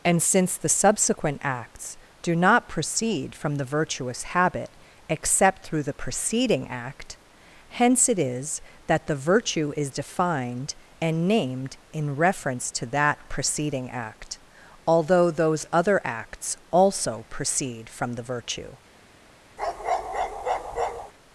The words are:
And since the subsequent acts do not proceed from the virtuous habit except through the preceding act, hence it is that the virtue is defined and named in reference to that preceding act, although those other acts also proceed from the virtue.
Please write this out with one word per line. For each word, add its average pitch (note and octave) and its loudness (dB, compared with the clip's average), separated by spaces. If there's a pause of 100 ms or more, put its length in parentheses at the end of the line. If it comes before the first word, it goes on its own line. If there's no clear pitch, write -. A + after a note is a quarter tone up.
And E3+ 4
since F#3 2
the D#3 -4
subsequent G3 2
acts - -8 (240)
do E3+ 0
not F#3+ 4
proceed D#3 -2
from D3 -4
the C#3 -2
virtuous C#3 -4
habit - 0 (380)
except - 2
through D#3 -2
the C3+ -4
preceding G#3 -2
act, B2 -12 (520)
hence B3 4
it G#3+ 2
is C3 -2 (260)
that D#3+ 2
the D#3+ 0
virtue D#3 2
is C#3+ -2
defined C#3 -2 (260)
and E3 0
named C3 0 (160)
in D3 -4
reference D3 0
to - -6
that C#3+ 2 (100)
preceding C#3 -4
act, - -10 (480)
although E3+ 6
those D#3+ 2
other F3 4
acts - -8 (140)
also E3 2
proceed A#2+ -6
from A#2+ -4
the A#2 -8
virtue. - -8 (2500)